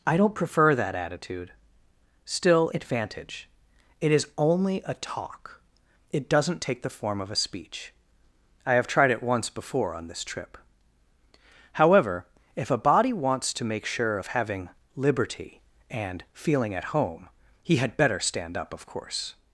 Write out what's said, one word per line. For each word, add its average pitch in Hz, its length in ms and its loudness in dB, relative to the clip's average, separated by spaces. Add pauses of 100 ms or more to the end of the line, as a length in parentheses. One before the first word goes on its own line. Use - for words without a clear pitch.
I 151 120 2
don't 202 160 4
prefer 156 400 4
that 98 220 -2
attitude. 90 560 -8 (720)
Still, 165 480 4
advantage - 760 -6 (520)
it 151 100 2
is 143 160 2 (100)
only 180 460 2
a 135 100 -6
talk, - 680 -10 (500)
it 143 180 -4
doesn't 160 320 2
take - 200 -4
the 131 80 -6
form 101 320 -4
of 98 100 -6
a 101 60 -6
speech. - 580 -8 (720)
I 127 80 4
have 123 140 4
tried 139 240 4
it 110 100 -2
once 120 280 -2
before 104 440 -4
on 82 140 -12
this - 160 -12
trip. - 340 -12 (1160)
However, 156 520 6 (300)
if 143 160 -2
a 117 60 2
body 202 340 4
wants 131 400 -2
to - 120 -6
make 110 220 -4
sure 110 320 -2
of 90 100 -8
having 101 400 -4 (280)
"liberty," 131 680 -2 (260)
and 92 440 -8
feeling 123 420 0
at 87 200 -6
home, 92 340 -2 (340)
he 165 140 4
had 120 200 -2
better 117 240 2
stand 87 360 -6
up, 80 180 -8
of 80 100 -16
course. - 520 -10 (160)